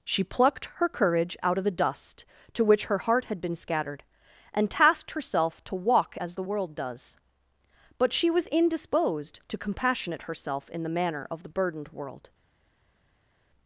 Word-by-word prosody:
She 195 - +1
plucked 250 +9 +2
her 345 0 +2
courage 175 - +1
out 180 0 +2
of 190 - -1
the 205 - +2
dust 180 - -2 0.3
to 230 - +2
which 210 -1 +6
her 200 -3 0
heart 235 +5 +2
had 215 -4 -6
been 170 0 -4
scattered, 155 -3 -4 0.5
and 210 0 +1
tasked 310 +4 +5
herself 165 - -1
to - - -6
walk 215 +7 +2
as 175 -1 -6
the 190 - -5
world 190 -4 -4
does. 125 -2 -7 0.8
But 255 0 +3
she 340 - +5
was 340 0 +2
indisposed 315 - +1
to 215 - -3
compassionate 210 -5 -2
herself 145 -4 -5
in 165 0 -7
the 160 - -4
manner 165 -4 -2
of 165 +1 -8
the 190 - -14
burdened 160 -3 -3
world. 140 -2 -12
185 Hz, 165 wpm, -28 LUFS, 165-245 Hz, 0.8 s, which